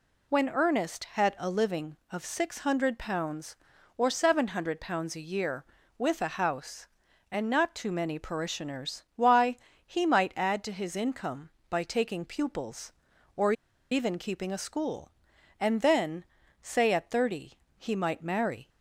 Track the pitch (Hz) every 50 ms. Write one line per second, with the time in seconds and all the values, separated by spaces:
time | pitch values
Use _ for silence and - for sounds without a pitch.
0 | _ _ _ _ _ _ 285 277 277 254 - 262 311 349 311 226 170 160 - -
1 | - - - 220 202 196 196 - 165 185 180 202 220 208 185 160 156 156 151 _
2 | _ _ - 180 - - - - 339 339 - - - 285 277 262 269 262 233 -
3 | - 214 202 175 165 156 151 156 156 - - _ _ _ _ _ - _ _ -
4 | 240 254 - - - 330 320 311 254 196 180 190 165 165 156 156 - - 185 165
5 | 165 165 - 165 156 160 185 196 185 156 131 131 - _ _ _ _ _ _ -
6 | 233 302 330 - - 160 - - 185 170 143 131 - - - - - _ _ _
7 | _ _ _ _ _ _ - 208 220 220 247 294 330 339 _ - - 214 180 170
8 | 170 165 156 151 - - 170 156 160 170 - - 156 143 139 131 131 - - -
9 | _ _ _ - 233 247 247 240 247 247 247 - - _ _ _ _ _ - 349
10 | 359 330 262 196 190 - - - 185 190 202 208 - 214 196 185 202 175 170 190
11 | 220 269 254 - - 160 127 139 151 160 _ _ _ _ - 170 170 - - 240
12 | 226 226 208 170 170 - - - 294 277 _ 170 131 110 - - - - _ _
13 | _ _ _ _ _ _ _ - 202 202 214 _ _ _ _ _ _ _ 254 269
14 | 247 214 175 170 - 220 190 - 185 185 196 190 - - - 302 311 262 147 -
15 | - _ _ _ _ _ _ _ _ _ _ _ 190 220 226 220 196 294 320 262
16 | 180 156 160 175 - _ _ _ _ _ _ _ _ - - 247 233 226 190 165
17 | - _ - 240 247 233 196 147 - - - _ _ _ _ _ - - 220 190
18 | 180 165 160 - 165 165 180 208 233 202 127 107 127 _ _ _